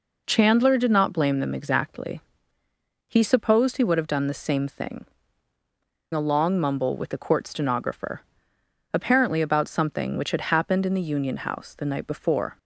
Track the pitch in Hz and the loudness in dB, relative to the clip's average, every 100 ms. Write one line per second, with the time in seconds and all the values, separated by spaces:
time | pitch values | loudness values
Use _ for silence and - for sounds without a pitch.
0 | _ _ - - 214 233 262 262 240 208 | _ _ -2 2 4 6 4 4 4 4
1 | 196 - 143 139 135 135 135 131 - - | 2 2 0 2 -2 -4 -2 -2 -2 -10
2 | - 160 _ _ _ _ _ _ _ _ | -10 -10 _ _ _ _ _ _ _ _
3 | _ 226 220 240 - 220 254 - 220 160 | _ 0 2 2 4 4 2 0 2 2
4 | 156 143 139 139 - 139 139 _ - - | 0 -2 -2 -4 -2 -2 -2 _ -10 -10
5 | - _ _ _ _ _ _ _ _ _ | -16 _ _ _ _ _ _ _ _ _
6 | _ 156 151 147 165 190 143 139 131 135 | _ -4 0 2 2 2 0 0 -2 -2
7 | - 131 - 156 - - 139 120 - - | -6 -8 0 0 0 -4 -2 0 -2 -6
8 | - - _ _ _ _ _ _ _ 180 | -8 -10 _ _ _ _ _ _ _ -6
9 | - 254 247 160 156 151 147 - 156 - | 2 2 2 0 0 0 0 -2 -2 -2
10 | 131 139 147 156 - 160 - 190 190 190 | -4 -4 -4 -4 0 -2 0 -2 0 -2
11 | 165 147 135 - - - - - 147 139 | -2 -2 -2 -4 -6 -8 -12 -8 -6 -4
12 | - 151 - 135 - - | -6 -4 -2 0 -2 -8